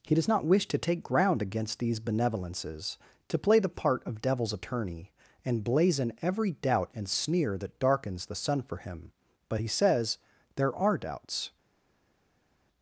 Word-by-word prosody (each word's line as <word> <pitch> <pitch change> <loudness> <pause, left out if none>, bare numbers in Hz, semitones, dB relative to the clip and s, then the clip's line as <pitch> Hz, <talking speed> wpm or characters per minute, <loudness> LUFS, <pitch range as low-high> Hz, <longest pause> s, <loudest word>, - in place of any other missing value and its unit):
He 155 - +2
does 165 - +3
not 220 -6 +3
wish 190 +4 +5
to - - +1
take 170 0 -1
ground 185 - +3
against 110 +2 -3
these 115 -2 -1
benevolences, 110 -8 -3 0.3
to - - 0
play 220 +2 +6
the 190 -4 0
part 130 -6 0
of 110 -2 -7
devil's 120 -4 0
attorney, 95 -3 -6 0.3
and 120 -5 -1
blazon 135 -2 +3
every 190 +3 0
doubt 135 -4 +1
and 105 -4 -7
sneer 150 - +1
that 100 - -10
darkens 130 -9 +1
the - - -9
sun 145 -3 0
for 130 - -8
him. 85 -1 -12 0.4
But 110 -1 -2
he 110 - -3
says, 115 - +3 0.4
There 135 0 +1
are 205 +2 +3
doubts. - - -5
125 Hz, 165 wpm, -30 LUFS, 105-165 Hz, 0.4 s, play